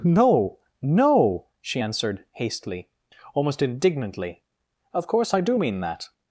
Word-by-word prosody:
"No, 220 +8 +5 0.2
no," 185 - +4 0.2
she - - -3
answered, 110 -2 -3
hastily 90 0 -6 0.5
almost 145 0 0
indignantly, 125 - -1 0.5
"of 175 -1 -3
course 225 0 +1
I 195 - +4
do 240 +6 +1
mean 105 - -1
that." 85 -2 -6
145 Hz, 125 wpm, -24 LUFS, -, 0.5 s, No